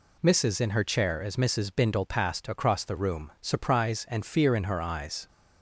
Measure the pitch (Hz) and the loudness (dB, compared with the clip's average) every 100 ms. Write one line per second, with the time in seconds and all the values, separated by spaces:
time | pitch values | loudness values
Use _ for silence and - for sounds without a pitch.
0 | _ _ 165 185 120 95 110 110 101 - | _ _ 2 4 0 0 0 0 0 0
1 | 95 80 101 110 127 - 98 - 117 101 | 0 0 -4 0 0 0 -2 2 2 2
2 | 95 120 92 - - - - 98 - 87 | 0 -2 -2 -4 -8 -2 0 0 -2 -2
3 | 95 82 76 - - - - 123 113 110 | -2 -2 -8 -12 -4 -4 2 2 2 -4
4 | - 113 - 160 143 117 95 90 82 80 | -4 -6 -2 2 4 4 0 -2 -2 -4
5 | 73 - - _ _ _ | -6 -10 -12 _ _ _